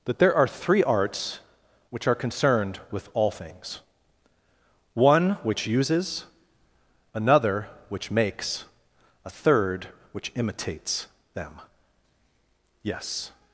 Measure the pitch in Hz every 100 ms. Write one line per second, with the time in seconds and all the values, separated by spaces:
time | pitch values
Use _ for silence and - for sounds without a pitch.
0 | - 120 180 165 135 - - 202 156 107
1 | 101 - - - _ _ _ _ _ 117
2 | 131 120 120 - 143 120 98 95 - 101
3 | - 117 107 - 82 76 - - _ _
4 | _ _ _ _ _ _ _ _ _ 117
5 | 135 156 180 202 113 104 113 120 135 165
6 | 185 - - _ _ _ _ _ _ _
7 | _ 113 110 147 113 101 104 - - 98
8 | - 107 104 - - - - _ _ _
9 | _ _ - - 156 131 95 92 - -
10 | _ 104 - 123 113 - - 78 - -
11 | - _ _ 98 76 76 - _ _ _
12 | _ _ _ _ _ _ _ _ 107 80
13 | - - - _ _